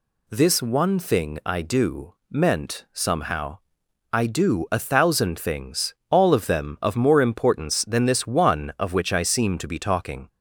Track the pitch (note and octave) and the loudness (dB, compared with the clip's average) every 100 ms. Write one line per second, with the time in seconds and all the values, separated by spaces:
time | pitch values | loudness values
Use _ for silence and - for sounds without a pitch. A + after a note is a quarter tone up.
0 | _ _ _ A2 E3+ - A#2+ B2+ F3+ F#3+ | _ _ _ 2 2 2 0 0 2 0
1 | - G2+ D2+ D2+ - F2 D#2+ B2+ G2+ C#2 | 0 0 0 -6 -4 -4 0 0 0 -2
2 | D#2+ _ _ C3+ E3+ F2 C#2 - _ - | -14 _ _ 0 0 0 -4 -12 _ -6
3 | - E2 C#2+ E2 D2 F2+ _ _ _ _ | -2 -2 -2 -6 -6 -12 _ _ _ _
4 | _ A#2 A#2 A2+ G3 G2 D#2+ A2 - C3+ | _ 0 0 2 2 0 -2 -4 0 2
5 | E3+ D3 G2+ E2 - D2 C2 - - _ | 4 2 -2 -2 -4 -4 -6 -6 -8 _
6 | _ E3+ F#3+ C3 - E2 D2 D2 G2+ A#2 | _ 4 6 4 2 -2 -2 -4 -2 2
7 | C3 D3+ B2 A2+ B2 - D#2 - - A#2 | 4 4 4 2 0 0 -2 -4 -2 0
8 | B2 B2+ - C3+ E3+ D#2 D2 - F#2+ F#2 | 2 0 -2 2 2 2 -4 -6 -2 -2
9 | F2 F#2 E2+ - A2 E2+ D#2 D#2+ G#2 F#2 | 0 -2 0 0 0 -2 -6 -6 -2 -2
10 | - C2+ C2+ _ | -2 -12 -14 _